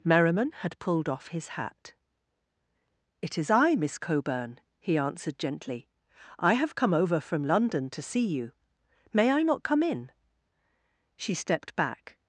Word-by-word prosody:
Merriman 170 - +5
had 175 - -7
pulled 165 -3 0
off 135 -2 -4
his 165 -2 -7
hat. - - -9 1.3
"It - - -6
is 160 +1 -1
I, 295 +9 +7
Miss 150 - -2
Coburn," 130 -6 -3 0.2
he 170 -5 +1
answered 145 +1 -3
gently. 135 -5 -6 0.5
"I - - +5
have 315 +6 0
come 250 -10 +2
over 170 0 +3
from 150 0 -3
London 155 - +2
to 150 - -9
see 245 - 0
you. 130 - -4 0.6
May 220 +3 +5
I 285 +3 +4
not 305 -4 +2
come 295 +1 +3
in?" 130 - -2 1.1
She - - -3
stepped - - -3
back. - - -3
165 Hz, 150 wpm, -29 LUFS, 145-230 Hz, 1.3 s, I